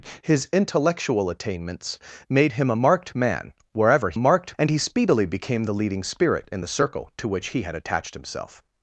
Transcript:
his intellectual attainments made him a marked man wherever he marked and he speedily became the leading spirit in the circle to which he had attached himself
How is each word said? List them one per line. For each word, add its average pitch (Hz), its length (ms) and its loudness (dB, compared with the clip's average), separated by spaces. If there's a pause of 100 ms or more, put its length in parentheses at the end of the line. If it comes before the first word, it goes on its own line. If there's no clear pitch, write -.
(240)
his 147 280 2
intellectual 156 760 2
attainments 87 680 -8 (280)
made 139 260 4
him 131 180 2
a 113 40 2
marked 147 380 2
man 107 400 -2 (200)
wherever 110 360 4
he 98 100 -4
marked 147 400 2
and 151 140 2
he 151 80 0
speedily 156 480 2
became 113 380 -4
the 104 120 -2
leading 98 260 -2
spirit 120 480 -4
in 95 120 -6
the 90 100 -8
circle 135 460 -4
to - 100 -8
which 92 200 -4
he 127 160 -4
had 85 120 -8
attached 82 380 -6
himself - 500 -14 (200)